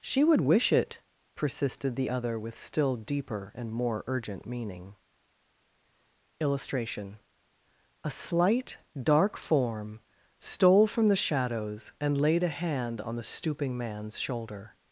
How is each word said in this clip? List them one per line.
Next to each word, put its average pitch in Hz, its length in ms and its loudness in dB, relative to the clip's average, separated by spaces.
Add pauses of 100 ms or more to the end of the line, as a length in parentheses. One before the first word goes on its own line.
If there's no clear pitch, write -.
"She - 200 2
would 302 180 6
wish 156 320 4
it," - 240 2 (380)
persisted 135 600 -2
the 131 140 0
other 117 320 -2
with 113 180 -8
still 139 380 0
deeper 110 560 -4
and 117 200 -6
more 117 340 -2
urgent 117 400 -4
meaning. 101 480 -8 (1500)
Illustration: 117 760 -4 (880)
A 151 80 -2
slight, 190 640 0 (220)
dark 151 360 4
form 110 640 0 (380)
stole 196 480 4
from 220 220 2
the 202 80 4
shadows 117 840 -2
and 147 160 0
laid 156 280 4
a 175 40 0
hand 135 540 -2
on 117 140 -4
the 117 80 -6
stooping 143 520 -2
man's 107 440 -6
shoulder. 107 560 -6 (160)